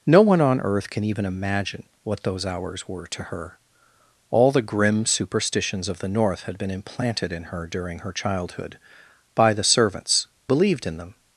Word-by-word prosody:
No 170 +6 +10
one 195 -6 +6
on 130 -3 +4
earth 100 0 -2
can 110 - -5
even 105 -1 -2
imagine 100 +1 -4 0.2
what - - -5
those 95 0 -3
hours 90 0 -7
were 90 -2 -9
to - - -7
her. - - -11 0.7
All 125 +4 +6
the 140 -3 +2
grim 105 +1 +1
superstitions 95 -4 0
of 95 -3 -6
the - - -6
North 100 -2 0
had 90 - -9
been 100 -1 -5
implanted 105 +1 -4
in 85 0 -8
her 85 0 -9
during 90 -1 -7
her 95 - -10
childhood 90 -2 -6 0.6
by 110 -1 +6
the 105 0 -5
servants, - - +4 0.2
believed 160 - +2
in 80 -3 -6
them. 85 +2 -14
100 Hz, 180 wpm, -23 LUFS, 90-110 Hz, 0.7 s, No